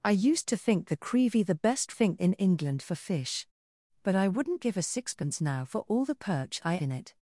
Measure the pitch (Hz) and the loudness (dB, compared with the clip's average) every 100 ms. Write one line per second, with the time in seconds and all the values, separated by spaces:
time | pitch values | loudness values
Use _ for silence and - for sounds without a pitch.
0 | 208 202 240 330 - 196 - 190 - 151 | 2 4 4 2 -2 -2 2 0 0 -6
1 | - 247 247 226 196 165 220 262 - - | 0 2 4 2 2 2 0 0 -4 2
2 | 214 - 180 - 190 170 143 135 - 175 | 2 4 0 4 2 2 0 -2 -4 -8
3 | - 170 127 - - _ _ _ _ _ | -2 -4 -2 -8 -10 _ _ _ _ _
4 | - 190 196 202 294 359 240 190 165 247 | 0 2 2 0 -2 -2 -2 -2 -4 -6
5 | - - 147 - 151 135 131 220 - 226 | -8 -6 -6 -2 -2 -2 -4 -6 -2 0
6 | 269 285 - 151 131 - 165 180 139 131 | 0 -4 -2 -2 -2 -4 -2 -2 -2 -4
7 | - _ _ | -10 _ _